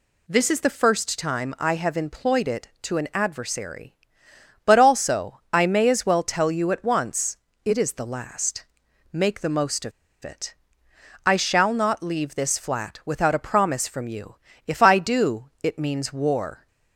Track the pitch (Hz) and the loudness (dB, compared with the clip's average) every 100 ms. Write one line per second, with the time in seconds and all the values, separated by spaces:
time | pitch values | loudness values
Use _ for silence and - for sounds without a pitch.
0 | _ _ - 208 247 311 269 - 233 214 | _ _ 0 0 2 0 0 2 2 2
1 | - - 165 123 131 - 160 165 170 160 | -4 -6 -4 -4 -4 -2 -2 0 -2 -2
2 | 156 - 254 254 160 117 - _ - 170 | -6 -4 0 0 0 -4 -10 _ -4 -4
3 | 151 196 208 147 117 - 92 - - _ | -2 -2 -4 -4 -8 -8 -10 -14 -16 _
4 | _ _ _ - _ _ - 214 262 262 | _ _ _ -20 _ _ 6 8 8 6
5 | - 113 90 - _ 170 175 202 233 247 | 0 -2 -4 -16 _ 0 2 4 2 2
6 | - 175 170 - 160 165 170 190 226 226 | 2 0 0 0 0 0 -2 -2 0 -2
7 | 117 - - - _ _ 214 220 202 - | -2 -4 -6 -8 _ _ -2 0 -2 -4
8 | 117 127 - - - - - _ _ _ | -10 -8 -10 -6 -6 -6 -18 _ _ _
9 | _ 156 196 208 160 151 143 - 117 _ | _ -2 -2 0 -4 -2 -2 -4 -8 _
10 | _ _ 73 - - _ _ _ _ _ | _ _ -18 -14 -14 _ _ _ _ _
11 | - - - 190 - 180 196 233 214 220 | -20 -4 0 0 2 2 2 2 -2 -2
12 | 175 165 147 - 139 - - 123 107 - | -4 -4 -6 -4 -4 -4 -4 -6 -6 -12
13 | - 151 165 151 - 208 196 127 - 135 | -10 0 2 2 2 2 2 0 -4 -6
14 | 120 113 - - _ - - 156 214 190 | -8 -10 -12 -20 _ -14 -8 4 6 6
15 | 175 247 180 113 131 _ 160 - 147 139 | 2 0 2 -2 -10 _ -6 -2 -4 -4
16 | 135 135 147 131 92 - _ _ _ | -6 -2 -2 0 -4 -10 _ _ _